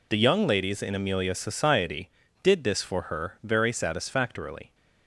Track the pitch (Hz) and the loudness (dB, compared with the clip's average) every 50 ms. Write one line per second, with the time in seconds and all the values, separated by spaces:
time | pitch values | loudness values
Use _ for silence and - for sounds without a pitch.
0 | _ _ 107 104 110 131 165 208 220 151 107 98 92 95 101 - 110 101 101 98 | _ _ 2 4 4 4 4 4 4 2 2 2 2 -2 -4 -4 -4 -4 -2 -2
1 | 98 98 95 95 92 92 90 - - 107 - - - 151 147 110 90 78 76 73 | -2 0 0 0 0 -2 -2 -4 -6 -8 -4 0 2 2 4 2 2 -2 -6 -10
2 | 95 _ _ _ _ _ _ _ - 180 202 175 120 104 95 - - - 95 90 | -12 _ _ _ _ _ _ _ 4 4 4 4 2 -2 -2 -2 -4 -2 -4 -4
3 | 85 - - 78 80 - - _ - 104 113 110 113 117 120 - - 82 82 87 | -4 -4 -6 -6 -6 -8 -10 _ -4 0 2 2 2 0 0 -2 -4 -4 -4 -4
4 | - - - 131 127 - - - 78 73 73 - - _ _ _ _ _ _ _ | -8 -4 -2 -2 -2 -2 -6 -10 -10 -10 -10 -12 -16 _ _ _ _ _ _ _
5 | _ | _